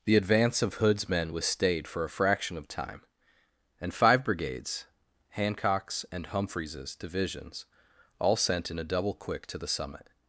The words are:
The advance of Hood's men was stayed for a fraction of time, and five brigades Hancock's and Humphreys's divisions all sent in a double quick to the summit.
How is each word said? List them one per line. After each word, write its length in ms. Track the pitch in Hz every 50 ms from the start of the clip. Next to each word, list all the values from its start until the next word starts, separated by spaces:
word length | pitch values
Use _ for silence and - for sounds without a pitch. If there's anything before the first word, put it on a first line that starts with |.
| _
The 100 | 107 107
advance 460 | 107 95 87 110 110 117 120 120 -
of 140 | 120 101 -
Hood's 340 | - 113 107 104 104 - -
men 240 | 92 87 82 80
was 140 | 85 82 -
stayed 420 | - - - 95 92 87 80 76
for 160 | - - 85 82
a 60 | 78
fraction 480 | - - 98 95 101 - - - 90
of 100 | 80 73
time, 340 | _ - - 69 - - - _ _ _ _ _ _ _ _ _ _ _ _ _ _ _ _
and 140 | 90 90 -
five 300 | - 117 113 123 131 135
brigades 640 | - 98 80 78 67 64 62 - - - - - _ _ _ _ _ _ _ _ _
Hancock's 760 | - 104 104 104 104 - - 104 98 98 - - - - - _
and 160 | - 90 82
Humphreys's 680 | - - 98 101 98 - 90 80 76 78 71 67 - -
divisions 680 | _ - 82 82 95 95 82 - 71 69 76 - - - _ _ _ _ _ _ _ _ _ _ _
all 160 | - 92 110
sent 340 | - - - 90 87 - -
in 80 | 85
a 60 | 82 82
double 300 | 80 90 90 95 104 98
quick 320 | _ - - 82 78 -
to 100 | - -
the 100 | 78 73
summit. 420 | - - - 78 71 73 - - _ _ _ _